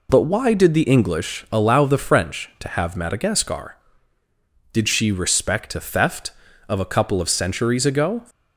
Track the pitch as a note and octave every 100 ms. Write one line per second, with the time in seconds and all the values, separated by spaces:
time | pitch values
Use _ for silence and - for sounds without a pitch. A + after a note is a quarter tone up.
0 | - C3+ C#3+ G3+ C4 G#3 F3+ D#3 D3+ C3
1 | F2+ D#2+ - - - A2 G#2+ C3 C#3 C#3
2 | - C#3 F2 - - _ - - F2 F2+
3 | E2+ A2+ G3 G#3 - D2+ - - _ _
4 | _ _ _ _ _ _ _ A2+ G#2+ -
5 | A2 F#2 E2+ - - G2+ - F2 - F2+
6 | C#3+ - - - - _ - G2 F#2 -
7 | G#2+ G2 E2 - F#2 - A#2 B2 C#3+ C#3
8 | D#3 A#3 - _ _